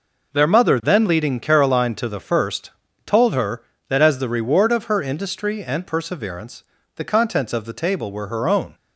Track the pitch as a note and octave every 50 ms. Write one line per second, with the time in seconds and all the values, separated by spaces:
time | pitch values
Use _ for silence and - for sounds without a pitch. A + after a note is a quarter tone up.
0 | _ _ _ _ _ _ _ C#3 D3 D#3 F#3+ A#3 A#3+ F#3 C#3+ A#2+ G#2+ C#3 F3 A3
1 | A3+ F#3 E3+ D#3+ D3+ D3 C3 A#2 - - D#3 D3+ C#3+ C3+ C3 B2 B2 A#2+ A2 -
2 | B2+ A2+ G#2 G2 - - - D#3+ G#2+ G2 - - - - _ _ _ _ _ _
3 | _ - - A3+ B3 A#3 D#3 C3 A2 G2+ A2+ - _ _ _ _ _ _ C#3 C3+
4 | D3+ D#3 C#3+ B2+ C3 A#2 A#2+ A#2 A2+ A#2 C#3+ F3+ G#3 A3 A#3+ A3+ - - G#3+ G3
5 | C#3+ C3+ C#3 D#3+ G3 F#3 - - - G#3 G#3+ G#3+ D#3+ A#2+ C3 E3 F3+ - - E3
6 | E3 - F#3 D3 A#2 F#2 F2 F2 G#2+ A#2+ - - _ _ _ _ _ _ _ -
7 | D3 - - A3 G#3+ G#3 - D#3 B2+ - - A#2 G#2 A2+ A2 - - F3+ G3 D#3
8 | A#2+ G#2 G2 G#2 G#2 F#2+ A#2 A2 A#2+ D#3 G3+ F#3+ A2 D2 C#2+ _ _ _ _